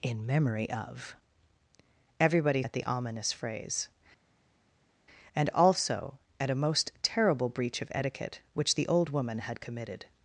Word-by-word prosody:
"In 115 -4 -4
memory 125 -5 +1
of!" - - -8 1.0
Everybody 155 -4 +4
at 130 - -7
the - - -3
ominous 115 -3 -2
phrase, 110 -3 -4 1.5
and 150 -1 +2
also 175 -5 +4 0.2
at 135 0 -1
a - - +1
most 150 +3 +2
terrible 175 - +3
breach 120 0 -3
of - - -8
etiquette 135 -1 -4
which 150 0 +3
the 150 +2 0
old 170 -2 +3
woman 125 -6 -2
had 120 0 -7
committed. 120 -2 -9
135 Hz, 135 wpm, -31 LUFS, 120-150 Hz, 1.5 s, Everybody